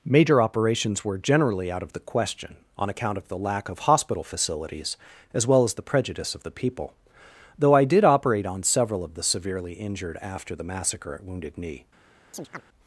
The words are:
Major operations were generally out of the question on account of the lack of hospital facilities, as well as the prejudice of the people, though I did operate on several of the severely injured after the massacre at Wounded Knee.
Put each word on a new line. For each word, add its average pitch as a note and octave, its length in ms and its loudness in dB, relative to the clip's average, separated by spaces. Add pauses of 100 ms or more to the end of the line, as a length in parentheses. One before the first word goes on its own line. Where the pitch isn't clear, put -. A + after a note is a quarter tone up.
Major C#3+ 360 6
operations A2+ 640 0
were G2 140 -4
generally G#2 520 0
out F#2 120 -6
of F2+ 100 -14
the - 60 -10
question - 580 -6 (180)
on G2+ 140 -2
account G#2 300 -6
of - 80 -14
the F#2 100 -8
lack G2+ 320 -4
of F#2 100 -10
hospital A#2 440 2
facilities, D#2 720 -6 (340)
as B2+ 140 -2
well C3 180 6
as A2+ 120 0
the - 80 -10
prejudice - 500 -2
of - 80 -12
the - 100 -12
people, - 440 -6 (640)
though C#3+ 160 8
I C#3 80 8
did E3 200 4
operate C3 440 4
on F#2 160 -8
several G#2+ 400 0
of D#2+ 100 -12
the E2 80 -12
severely F#2 520 -4
injured F#2+ 460 -8
after F#2+ 360 -10
the D#2 80 -12
massacre F2+ 500 -6
at D#2+ 100 -14
Wounded F2+ 340 -10
Knee. D#2+ 280 -10 (1000)